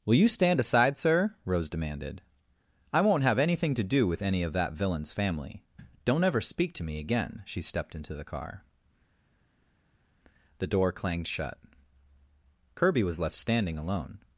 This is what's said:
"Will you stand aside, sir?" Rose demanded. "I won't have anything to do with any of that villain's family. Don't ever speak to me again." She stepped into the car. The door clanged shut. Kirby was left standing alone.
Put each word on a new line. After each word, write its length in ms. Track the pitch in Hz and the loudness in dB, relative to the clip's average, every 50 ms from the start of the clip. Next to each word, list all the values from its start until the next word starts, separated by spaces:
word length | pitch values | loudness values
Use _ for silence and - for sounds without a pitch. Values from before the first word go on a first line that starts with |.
| _ | _
"Will 120 | 107 113 | 4 4
you 120 | 143 202 | 6 6
stand 320 | 233 - - 185 175 180 131 | 4 4 2 2 2 4 2
aside, 380 | 120 - - 120 120 135 143 | 2 4 4 4 4 4 2
sir?" 380 | - - 160 160 175 196 214 - _ _ | 2 2 2 4 4 2 0 -4 _ _
Rose 240 | 95 92 87 82 73 | 0 0 0 0 -2
demanded. 540 | 85 82 80 76 73 71 71 69 76 - - _ _ _ _ _ _ _ _ _ _ _ _ _ | -4 -4 -4 -4 -4 -6 -8 -8 -10 -12 -16 _ _ _ _ _ _ _ _ _ _ _ _ _
"I 100 | - 160 | 0 2
won't 220 | 196 214 190 147 135 | 4 4 4 4 4
have 140 | 131 110 | 4 4
anything 380 | 110 147 170 175 160 - 156 135 | 4 4 2 2 0 0 0 0
to 80 | 123 101 | 0 0
do 240 | 95 131 139 113 | 2 2 2 4
with 160 | 90 85 - 98 | 2 2 0 0
any 180 | 98 95 90 | 0 0 0
of 100 | 87 82 78 | 0 0 0
that 200 | 90 87 - 80 | 0 -2 -2 -2
villain's 380 | 78 98 95 87 76 78 - | -2 0 0 0 -2 -4 -6
family. 520 | - - 101 98 85 76 69 69 71 - _ _ _ - - - - _ _ | -4 -2 -2 -2 -2 -4 -6 -8 -12 -16 _ _ _ -20 -20 -20 -20 _ _
Don't 180 | 120 127 160 180 | 0 2 2 2
ever 180 | 185 147 113 | 2 2 0
speak 320 | - - - - 175 165 - | -2 -2 -2 -2 -2 -2 -2
to 100 | - 82 | -6 -6
me 140 | 80 76 | -6 -6
again." 460 | 78 76 78 117 120 85 - - - - | -6 -4 -2 0 0 -2 -4 -8 -14 -16
She 160 | - - 87 | -8 -8 -4
stepped 320 | 82 - - - - _ - | -4 -2 -2 -4 -6 _ -10
into 220 | 82 76 - 78 | -12 -10 -8 -10
the 100 | 73 - | -10 -8
car. 400 | - - 69 65 - - - _ _ _ _ _ _ _ _ _ _ _ _ _ _ _ _ _ _ _ _ _ _ _ _ _ _ _ _ _ _ _ _ _ - _ _ _ _ _ _ | -8 -8 -8 -8 -8 -12 -14 _ _ _ _ _ _ _ _ _ _ _ _ _ _ _ _ _ _ _ _ _ _ _ _ _ _ _ _ _ _ _ _ _ -20 _ _ _ _ _ _
The 80 | 95 | -4
door 260 | 80 101 95 95 92 - | 0 2 2 2 2 0
clanged 340 | - - 92 85 85 82 | -2 -4 -2 -2 -2 -4
shut. 320 | - - - 78 65 - - - - - _ _ _ _ _ _ _ _ _ _ _ _ _ _ _ _ _ _ _ _ | -4 -6 -6 -6 -6 -8 -14 -20 -20 -20 _ _ _ _ _ _ _ _ _ _ _ _ _ _ _ _ _ _ _ _
Kirby 260 | - 175 185 175 131 101 | 0 2 2 4 2 0
was 160 | 90 82 80 | 0 0 -2
left 160 | 82 78 - | -4 -2 -2
standing 420 | - - - 113 117 104 85 80 | -4 -2 0 0 0 0 -2 -4
alone. 420 | 78 76 87 101 90 71 - - - _ _ _ | -4 -4 -2 -2 -4 -4 -8 -14 -20 _ _ _